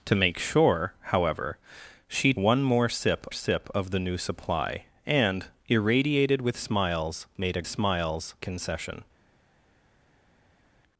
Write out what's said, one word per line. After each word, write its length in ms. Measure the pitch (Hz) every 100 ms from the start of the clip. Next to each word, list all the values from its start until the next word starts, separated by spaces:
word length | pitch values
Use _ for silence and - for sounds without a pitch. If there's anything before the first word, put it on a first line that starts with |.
To 100 | -
make 240 | 101 92 85
sure, 540 | - 151 156 85 87 -
however, 560 | - 98 85 76 67 - - - - - _
she 260 | - 139 127
one 260 | 101 127
more 260 | 139 120 120
sip 380 | - - 82 -
sip 380 | - - 87 -
of 180 | 101 92
the 80 | 95
new 180 | 92 90
supply, 680 | - 90 - 82 55 - - _ -
and, 400 | 143 107 92 - _ -
irradiated 760 | 117 104 127 143 143 139 135
with 180 | 123 -
smiles, 680 | - 101 92 82 80 - - -
made 200 | 92 87
a 60 | 82
smiles 680 | - 101 90 82 80 - -
concession. 600 | - 90 - 80 - - - _ _ _ _ _ _ _ _ _ _ _ _ _ _ _ _ _ _